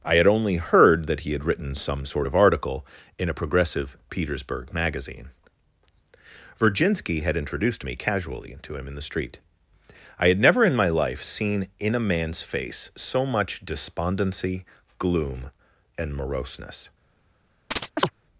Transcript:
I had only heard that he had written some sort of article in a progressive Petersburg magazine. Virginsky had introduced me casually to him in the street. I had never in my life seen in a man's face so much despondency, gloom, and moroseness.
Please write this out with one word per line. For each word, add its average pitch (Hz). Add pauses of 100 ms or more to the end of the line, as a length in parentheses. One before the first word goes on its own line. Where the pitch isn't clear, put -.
I 82
had 85
only 107
heard 85
that 76
he 76
had 69
written 71
some 69
sort 71
of 67
article 71 (300)
in 90
a 78
progressive 80 (120)
Petersburg 69
magazine. 73 (1300)
Virginsky 107
had 78
introduced 80
me 65
casually 71
to 76
him 67
in 69
the 73
street. - (760)
I 87
had 92
never 185
in 147
my 98
life 73
seen 104 (120)
in 107
a 120
man's 85
face -
so 131
much 113
despondency, 92 (320)
gloom, 71 (460)
and 78
moroseness. 67 (1500)